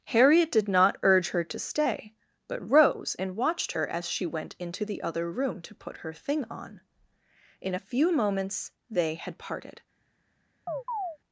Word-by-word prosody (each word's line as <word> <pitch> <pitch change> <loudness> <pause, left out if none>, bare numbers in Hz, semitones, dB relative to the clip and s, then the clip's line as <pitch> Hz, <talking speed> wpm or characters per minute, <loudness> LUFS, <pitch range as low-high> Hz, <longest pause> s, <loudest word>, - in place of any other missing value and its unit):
Harriet 300 +8 +6
did 220 -3 +3
not 190 0 +5
urge 190 -2 +6
her 175 -2 0
to 165 - -8
stay, 260 -7 -2 0.3
but - - -7
rose 300 0 +5
and 185 0 -4
watched 320 - 0
her 160 -2 -1
as 170 +1 -4
she 185 - -1
went 160 -2 -5
into 175 +4 -5
the 205 -1 -6
other 170 0 -3
room 255 -2 -2
to 210 - -13
put - - -12
her 160 -1 -8
thing 285 - -3
on. - - -12 0.8
In 190 -1 -3
a - - 0
few 255 - +1
moments 200 - -1 0.2
they 165 -6 +1
had 160 - -9
parted. - - -9
195 Hz, 165 wpm, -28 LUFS, 175-260 Hz, 0.8 s, Harriet